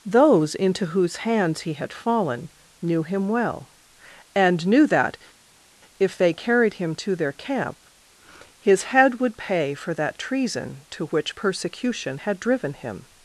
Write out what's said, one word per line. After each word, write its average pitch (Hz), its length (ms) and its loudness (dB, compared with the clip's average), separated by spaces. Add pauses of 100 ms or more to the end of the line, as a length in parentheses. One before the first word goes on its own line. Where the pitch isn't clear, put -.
Those 214 520 4
into 185 320 0
whose 175 300 0
hands 202 440 -2
he 160 120 -6
had 143 200 -8
fallen 180 560 -2 (320)
knew 165 220 0
him 190 260 -2
well, 208 400 -4 (640)
and 180 300 4
knew 262 220 6
that, 131 300 2 (800)
if - 200 0
they 175 160 4
carried 233 400 0
him 165 220 -4
to 190 200 -4
their 156 160 -2
camp, 226 460 -6 (840)
his 190 240 4
head 262 380 4
would 254 160 0
pay 147 380 -2
for 165 180 -8
that 156 260 -4
treason 175 720 -6
to - 180 -8
which - 300 -2
persecution 185 840 -4
had 202 220 -4
driven 226 360 -2
him. 107 340 -12 (160)